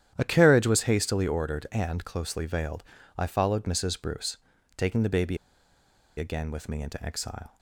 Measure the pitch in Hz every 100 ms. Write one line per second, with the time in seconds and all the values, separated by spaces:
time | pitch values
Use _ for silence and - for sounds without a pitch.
0 | _ - 127 - 165 131 113 110 - 107
1 | - 98 90 80 78 73 - 110 85 85
2 | - 87 82 - 80 85 78 78 - -
3 | - - 90 - 98 107 101 87 92 87
4 | 76 76 - - _ _ _ - 95 113
5 | 107 92 85 90 _ _ _ _ _ _
6 | _ - 85 80 78 76 - 76 71 -
7 | 73 - - - - _